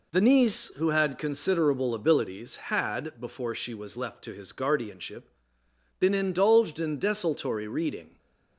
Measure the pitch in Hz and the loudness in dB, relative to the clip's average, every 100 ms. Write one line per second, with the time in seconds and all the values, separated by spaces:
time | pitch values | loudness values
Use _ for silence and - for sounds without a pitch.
0 | _ 175 214 269 240 - - 135 160 156 | _ 2 6 6 6 2 -2 -2 0 2
1 | 151 127 151 139 - 175 151 131 127 113 | 0 -2 -4 -2 0 2 2 2 0 0
2 | 123 151 101 95 123 - - 208 120 110 | 4 4 2 -6 -10 -10 -4 -2 -2 -4
3 | 151 127 117 - 120 113 - 110 104 120 | -6 -10 -12 -6 -4 -4 -6 -6 -10 -6
4 | 123 - - 101 95 - 135 147 110 95 | -8 -8 -12 -10 -12 -6 -2 -2 -2 -10
5 | - 107 _ _ _ _ _ _ _ _ | -12 -12 _ _ _ _ _ _ _ _
6 | 190 196 190 180 208 226 196 151 160 143 | 0 2 0 2 6 6 4 -2 -4 0
7 | 202 208 170 143 135 110 107 131 160 101 | -2 0 -2 -2 -4 -4 -4 -2 -4 -4
8 | 80 _ _ _ _ | -12 _ _ _ _